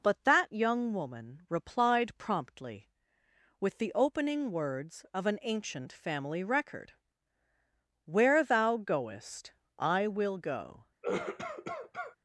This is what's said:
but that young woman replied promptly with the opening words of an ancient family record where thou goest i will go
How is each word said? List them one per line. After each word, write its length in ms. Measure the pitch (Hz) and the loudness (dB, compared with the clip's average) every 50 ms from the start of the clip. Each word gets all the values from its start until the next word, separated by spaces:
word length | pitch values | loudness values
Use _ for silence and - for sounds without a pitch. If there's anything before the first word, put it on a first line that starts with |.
| - | 4
but 200 | 202 202 _ _ | 2 2 _ _
that 240 | 262 294 349 - - | 6 6 6 4 2
young 440 | - 214 226 226 240 240 240 233 214 | 0 0 2 2 2 0 -2 -2 -2
woman 520 | 190 156 127 123 117 113 117 131 151 175 _ | -4 -4 -6 -8 -10 -12 -12 -16 -18 -6 _
replied 680 | 170 170 _ - - 247 240 240 240 240 240 220 - | -4 -4 _ -2 2 4 4 6 6 4 2 0 -4
promptly 720 | _ - - 208 170 131 - _ - 131 123 110 101 - _ _ _ _ _ _ _ _ _ _ _ _ _ _ _ | _ -4 -2 -2 -2 -2 -6 _ -12 -10 -10 -10 -10 -14 _ _ _ _ _ _ _ _ _ _ _ _ _ _ _
with 180 | 196 196 - | -2 -2 0
the 140 | - 226 196 - | -2 -4 -2 2
opening 580 | 208 262 294 _ 320 294 294 294 294 285 240 | 2 2 4 _ 0 0 0 0 -2 -2 -2
words 540 | 175 165 151 139 131 131 147 160 - - - _ - | -2 -2 -2 -2 -2 -4 -6 -10 -14 -20 -18 _ -6
of 140 | 190 185 | -2 0
an 100 | 208 208 202 - | 0 -2 0 -2
ancient 500 | 233 220 220 - - - 143 127 156 - | -4 -4 -4 -4 -6 -8 -8 -10 -10 -14
family 500 | - _ 170 156 143 139 143 156 175 185 | -8 _ -2 -2 -2 -2 -2 -4 -4 -2
record 500 | 202 254 285 294 - - - - - _ _ _ _ _ _ _ _ _ _ _ _ _ _ _ _ _ _ _ _ _ _ _ | 0 -2 -2 -2 -4 -12 -14 -14 -16 _ _ _ _ _ _ _ _ _ _ _ _ _ _ _ _ _ _ _ _ _ _ _
where 380 | 156 156 202 233 262 285 320 302 | 0 4 4 6 6 6 4 4
thou 340 | - 254 220 220 226 233 | 4 4 4 4 2 2
goest 760 | 226 202 - 175 143 123 110 101 104 - - - - - - _ _ _ _ _ | 0 0 0 0 0 0 -4 -8 -12 -14 -14 -16 -16 -16 -20 _ _ _ _ _
i 300 | - 135 156 175 190 208 | -2 0 2 2 2 0
will 320 | 214 196 208 202 202 196 180 | 0 0 -2 -2 -2 -2 -4
go 460 | - 156 135 113 76 62 - - - _ _ _ - - - - - - - - - - - - - - 698 605 480 - _ 762 679 - - _ | -4 -4 -4 -4 -6 -10 -16 -20 -20 _ _ _ -4 -2 -2 -2 -2 -6 -8 -8 -10 -10 -10 -10 -10 -10 -10 -10 -10 -12 _ -10 -10 -10 -12 _